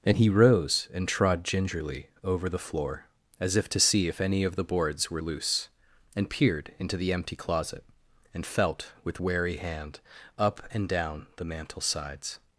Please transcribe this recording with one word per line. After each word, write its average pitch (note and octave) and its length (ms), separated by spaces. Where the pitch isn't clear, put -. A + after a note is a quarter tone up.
And G2+ 140
he A2 120
rose G2+ 640
and F2+ 140
trod F2+ 360
gingerly F2 640
over F#2 260
the F2 100
floor, C#2+ 460
as F#2 160
if G#2 140
to G2+ 100
see F#2+ 280
if E2 120
any F#2+ 240
of F#2 120
the F#2+ 80
boards D#2+ 480
were D#2+ 100
loose, - 500
and G2+ 160
peered F2 480
into F#2 180
the F#2 160
empty F2+ 220
closet, - 480
and E2+ 140
felt - 460
with - 160
wary F2 380
hand D#2 440
up G#2 240
and G2+ 160
down E2 380
the F2 80
mantel D#2+ 360
sides. C#2+ 580